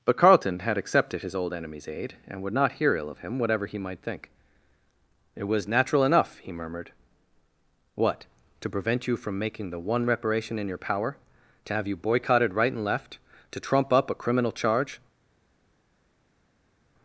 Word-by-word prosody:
But 125 - +3
Carlton 170 - +8
had 105 +2 -1
accepted 100 - +1
his - - -7
old 90 -2 -2
enemy's 80 -3 -9
aid, 80 - -7
and 95 -1 -10
would 100 +1 -5
not 135 0 +3
hear 150 -2 +3
ill 75 - -5
of 75 - -13
him, 125 - -6
whatever 110 -4 0
he 105 - -8
might 95 -2 -8
think. - - -8 1.0
"It - - -8
was 105 0 -1
natural 130 +5 +4
enough," 165 +6 +4
he - - -12
murmured. 85 0 -9 1.0
"What! - - 0 0.4
To - - -4
prevent 115 +5 -2
you 120 - +2
from 105 -3 -6
making 105 -1 -5
the 85 0 -8
one 120 +7 -1
reparation 110 -1 0
in 105 -1 -4
your 90 -2 -6
power? - - -3 0.5
To 105 - -3
have 110 -2 -2
you 100 - -2
boycotted 120 +2 +2
right 115 +4 +3
and 110 - -5
left? 105 - -3 0.3
To - - -7
trump 135 0 +1
up 130 +2 +5
a - - -2
criminal 120 -1 0
charge? 120 +5 0
110 Hz, 175 wpm, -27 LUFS, 95-120 Hz, 1.0 s, Carlton